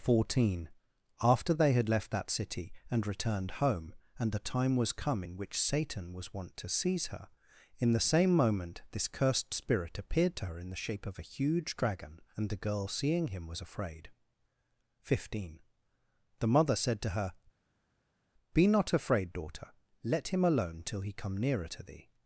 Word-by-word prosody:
Fourteen 110 Hz, -, +2 dB, 0.5 s
After 125 Hz, +8 st, +4 dB
they 155 Hz, -4 st, +4 dB
had 120 Hz, -3 st, +2 dB
left 110 Hz, -2 st, 0 dB
that -, -, -1 dB
city -, -, -1 dB, 0.2 s
and 115 Hz, -3 st, -1 dB
returned 100 Hz, -1 st, -3 dB
home, 85 Hz, -, -1 dB, 0.2 s
and 115 Hz, -3 st, -2 dB
the 105 Hz, -, -3 dB
time 130 Hz, +4 st, 0 dB
was 120 Hz, -4 st, +4 dB
come 120 Hz, -11 st, -3 dB
in 90 Hz, 0 st, -11 dB
which 100 Hz, 0 st, -4 dB
Satan 120 Hz, -, +1 dB
was 90 Hz, +1 st, -5 dB
wont 95 Hz, -3 st, -11 dB
to -, -, -8 dB
seize 180 Hz, -, +4 dB
her, -, -, -13 dB, 0.5 s
in 120 Hz, -1 st, +3 dB
the 115 Hz, -, +2 dB
same 180 Hz, +3 st, +6 dB
moment 105 Hz, -, +1 dB
this -, -, +2 dB
cursed 130 Hz, -4 st, +2 dB
spirit 85 Hz, 0 st, +2 dB
appeared 165 Hz, -, -1 dB
to -, -, -3 dB
her 85 Hz, -2 st, -9 dB
in 90 Hz, +1 st, -11 dB
the 95 Hz, -, -7 dB
shape 105 Hz, -2 st, -6 dB
of 95 Hz, -3 st, -9 dB
a 85 Hz, -, -14 dB
huge 155 Hz, +4 st, -2 dB
dragon, 95 Hz, -9 st, -4 dB, 0.2 s
and 110 Hz, -1 st, -2 dB
the 105 Hz, -, -5 dB
girl 100 Hz, 0 st, -4 dB
seeing 155 Hz, +8 st, 0 dB
him 90 Hz, -7 st, -9 dB
was 85 Hz, +1 st, -6 dB
afraid, 85 Hz, -3 st, -10 dB, 0.9 s
fifteen 90 Hz, -7 st, -4 dB, 0.8 s
The 115 Hz, -, 0 dB
mother 145 Hz, +3 st, +4 dB
said 115 Hz, -5 st, +4 dB
to -, -, -2 dB
her, 95 Hz, -2 st, -4 dB, 1.2 s
Be 170 Hz, +4 st, +6 dB
not 210 Hz, -3 st, +4 dB
afraid, 120 Hz, -, +1 dB
daughter; -, -, -11 dB, 0.3 s
let 145 Hz, +7 st, -1 dB
him 185 Hz, -1 st, +1 dB
alone 90 Hz, -, 0 dB
till 100 Hz, +2 st, -4 dB
he 100 Hz, +1 st, -7 dB
come 100 Hz, -3 st, -7 dB
nearer 120 Hz, -9 st, -1 dB
to -, -, -9 dB
thee! -, -, -19 dB
110 Hz, 180 wpm, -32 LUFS, 95-135 Hz, 1.2 s, same